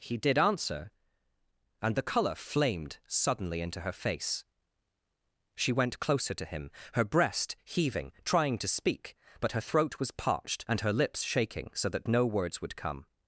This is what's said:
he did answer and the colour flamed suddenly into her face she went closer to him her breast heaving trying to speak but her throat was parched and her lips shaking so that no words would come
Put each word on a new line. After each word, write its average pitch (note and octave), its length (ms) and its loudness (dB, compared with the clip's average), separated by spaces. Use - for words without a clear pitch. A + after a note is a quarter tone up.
he - 160 -4
did C3 200 4
answer C#3+ 540 0
and A2 140 0
the C3+ 60 2
colour C3+ 340 0
flamed F#2+ 640 -2
suddenly F2 540 0
into F2 200 -6
her F2 100 -2
face - 540 -4
she - 160 0
went B2 280 0
closer - 340 0
to - 120 -6
him D2 260 -8
her A#2 100 2
breast C3 600 2
heaving A2+ 480 -2
trying D3 340 2
to F#2+ 100 -4
speak - 480 -2
but - 120 0
her A2+ 80 0
throat D#3 380 2
was C3 140 -2
parched - 560 -2
and A2+ 120 2
her G#2 120 2
lips B2+ 300 0
shaking - 520 -2
so - 140 -2
that F#2 180 -2
no A#2+ 180 4
words G2+ 360 0
would - 160 -8
come C#2+ 300 -6